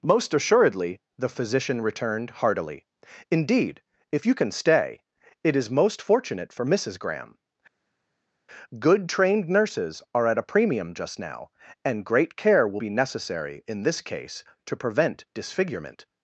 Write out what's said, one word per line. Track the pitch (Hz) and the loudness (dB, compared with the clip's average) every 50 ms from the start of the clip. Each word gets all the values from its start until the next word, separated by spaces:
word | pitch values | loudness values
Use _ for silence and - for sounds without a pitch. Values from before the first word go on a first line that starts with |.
| - | 4
"Most | 151 156 156 - - - | 4 2 2 2 0 0
assuredly," | 147 - - 220 247 220 139 104 95 87 87 92 - _ _ _ | 0 2 4 6 6 6 4 2 0 -6 -6 -6 -10 _ _ _
the | - 127 | -8 -8
physician | 120 - - 117 107 120 135 - - 127 117 | -6 -4 -6 -4 -2 -2 -2 -2 -2 -4 -2
returned | 110 110 - - 123 113 107 110 117 101 | -2 -4 -4 -2 -6 -4 -4 -6 -6 -10
heartily. | - - 127 113 98 92 82 78 76 - _ _ _ _ _ - - - - _ | -6 -2 0 0 0 0 -4 -8 -10 -14 _ _ _ _ _ -20 -20 -20 -4 _
"Indeed, | 170 165 156 - 240 254 151 92 - - _ _ _ _ _ _ - | 0 0 2 2 2 2 2 0 -4 -12 _ _ _ _ _ _ -4
if | 147 - | 0 0
you | 226 254 | 0 2
can | - 147 104 | 2 0 -2
stay | - - - 165 160 139 82 64 58 - _ _ _ _ _ - _ _ - | -2 0 4 4 4 4 2 -2 -8 -14 _ _ _ _ _ -20 _ _ 0
it | 165 139 | 2 2
is | 139 120 104 | 2 0 2
most | 127 139 175 220 214 - | 2 2 2 2 2 -4
fortunate | - - 208 254 254 - - 92 87 - - | 2 2 2 2 2 -4 -8 -8 -8 -10 -6
for | - 123 | -6 0
Missus | 135 185 202 - 110 92 | 0 0 0 0 -6 -8
Graham. | 92 - 90 78 67 62 57 55 _ _ _ _ _ _ _ _ _ _ _ _ _ _ _ _ _ _ _ _ _ _ _ - - - _ 131 113 | -6 -6 -6 -6 -6 -10 -14 _ _ _ _ _ _ _ _ _ _ _ _ _ _ _ _ _ _ _ _ _ _ _ _ -20 -20 -20 _ -14 0
Good | 104 151 190 214 190 170 | 4 4 4 4 2 -4
trained | - - 190 185 202 214 185 156 | 0 2 2 4 2 0 0 2
nurses | 185 202 214 202 - 117 90 80 78 - - _ - | 2 2 2 2 -2 -4 -4 -4 -6 -12 -18 _ -2
are | 120 117 | 0 2
at | 117 113 | 2 2
a | 113 | 0
premium | - - - 202 233 214 139 107 87 85 85 | -2 0 2 2 2 4 0 -2 -4 -6 -8
just | - 87 - - - | -8 -8 -8 -8 -10
now, | 92 78 64 58 65 _ _ _ - - - _ _ | -10 -10 -10 -14 -16 _ _ _ -20 -20 -20 _ _
and | 135 117 104 95 | -4 -4 -4 -2
great | - 113 127 165 - - | 2 2 2 2 2 -4
care | - - 214 208 160 120 | 0 4 4 6 6 4
will | 104 95 | 2 0
be | 104 110 104 | -4 -4 -2
necessary | 101 117 135 131 - 113 - - 90 82 76 73 73 64 _ - | 0 0 0 0 -2 -10 -8 -6 -6 -6 -6 -8 -10 -12 _ -8
in | 110 101 104 | -8 -2 -2
this | 151 165 - | -2 -2 -2
case | - - 107 71 64 - - - - _ _ _ _ | -8 -10 -10 -10 -10 -12 -16 -18 -18 _ _ _ _
to | - - | -10 -8
prevent | - - 120 104 127 165 135 98 - - _ | -4 -4 -2 0 2 0 0 -2 -8 -18 _
disfigurement!" | _ 110 104 - - - 190 175 117 87 76 67 - - - _ _ _ | _ -12 -12 -8 -4 -4 -2 -2 -4 -8 -10 -12 -16 -20 -20 _ _ _